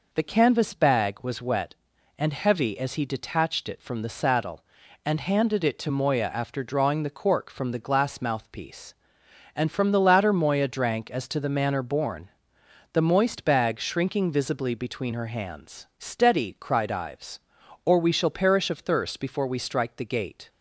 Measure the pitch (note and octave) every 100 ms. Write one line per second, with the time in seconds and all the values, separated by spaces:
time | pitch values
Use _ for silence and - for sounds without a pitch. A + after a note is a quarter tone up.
0 | _ - - A3 A#3+ A#3 A3 - D3 B2
1 | G2+ G2+ B2+ A#2+ B2 G#2+ F2 - _ _
2 | _ - D#3 C#3+ G#3 F#3 A#2+ G2 C3 -
3 | C#3 C3+ - E3 D#3+ - - - - A#2
4 | A2+ - C#3 B2+ G2 D#2+ _ _ - -
5 | D3+ D#3 C#3+ G3+ A3+ G#3 D#3 - D#3 C#3
6 | C#3 C3 G2+ A2+ A#2 C#3+ A#2+ C#3 C#3 D3+
7 | D3 - G3+ D#3 - - B2+ A#2 B2 C3+
8 | C#3 - B2 A2+ _ A2 - - - _
9 | _ _ _ - - - D#3 - G3+ G3+
10 | F#3+ F#3 G#3 F#3+ D3+ C#3+ C#3 C3 A#2+ A2+
11 | A2 B2 - D#3 C#3 C#3+ C#3 C#3 B2+ C#3+
12 | C3+ E2 F2+ _ _ _ _ - _ D#3+
13 | D#3+ F3+ A3+ - - C3+ A#2 A2+ - E3+
14 | F3+ G#3 F3+ C#3+ C3+ C3+ C3 A#2 B2+ -
15 | B2+ A#2 A2+ A#2 F#2+ D2+ C2+ - - _
16 | - - A#3+ F#3 G#2 - - B2+ G#2+ G2
17 | E2 C2 - - _ _ - - - F3+
18 | E3+ D#3+ E3 - F#3+ F#3+ - D#3+ - D3
19 | F2+ - C3+ - C3+ B2+ - C3+ A#2+ -
20 | A#2+ A#2+ F2+ - - _